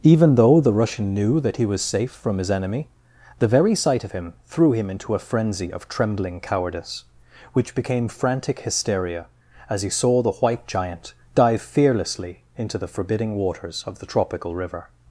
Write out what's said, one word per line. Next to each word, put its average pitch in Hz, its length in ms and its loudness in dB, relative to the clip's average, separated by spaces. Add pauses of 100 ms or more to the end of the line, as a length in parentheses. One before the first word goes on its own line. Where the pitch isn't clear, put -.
Even 160 300 8
though 123 260 8
the 131 140 4
Russian 104 400 0
knew 104 280 0
that 123 160 -4
he 120 80 0
was 101 160 -2
safe 123 280 -2
from 101 300 -4
his 92 100 -4
enemy, 98 400 -4 (480)
the 117 100 2
very 165 280 4
sight 135 320 0
of 95 80 -10
him 87 220 -8 (120)
threw 160 260 4
him 104 200 -2
into 98 240 -4
a 95 40 -2
frenzy 104 540 -2
of - 140 -12
trembling 98 520 -2
cowardice, 90 680 -6 (480)
which 123 200 0
became 120 340 -2
frantic - 520 -4
hysteria 90 680 -4 (440)
as 101 120 -2
he 98 80 -4
saw 123 320 2
the 110 160 -2
white 120 300 -2
giant 90 480 -6 (180)
dive 117 280 4
fearlessly 101 840 0 (120)
into 110 220 -6
the 92 100 -6
forbidding 107 460 -4
waters 90 520 -4
of 101 120 -12
the - 80 -16
tropical 87 480 -2
river. 87 360 -8 (200)